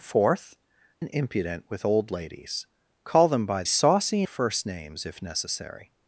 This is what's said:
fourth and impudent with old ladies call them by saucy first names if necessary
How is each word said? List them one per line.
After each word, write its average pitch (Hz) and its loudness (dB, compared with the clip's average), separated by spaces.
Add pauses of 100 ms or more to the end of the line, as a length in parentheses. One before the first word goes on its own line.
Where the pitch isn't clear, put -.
fourth - 2 (420)
and 170 -8
impudent 87 -2
with 98 -6
old 107 2
ladies - -8 (360)
call 170 6
them 120 2
by 98 -2
saucy 196 4
first - -4
names 80 -10
if - -10
necessary - -8 (140)